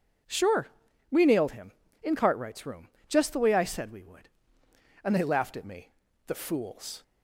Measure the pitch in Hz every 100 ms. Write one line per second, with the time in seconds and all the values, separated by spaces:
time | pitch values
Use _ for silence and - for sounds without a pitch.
0 | _ _ _ - 370 427 - _ _ _
1 | _ 262 285 208 143 117 95 _ _ _
2 | 311 311 208 120 113 - 143 90 - _
3 | _ 302 - 277 233 202 175 - 107 107
4 | 90 92 _ _ _ _ _ _ _ _
5 | 196 196 151 143 127 - 98 90 - _
6 | _ _ - 139 - 156 110 - - -
7 | _ _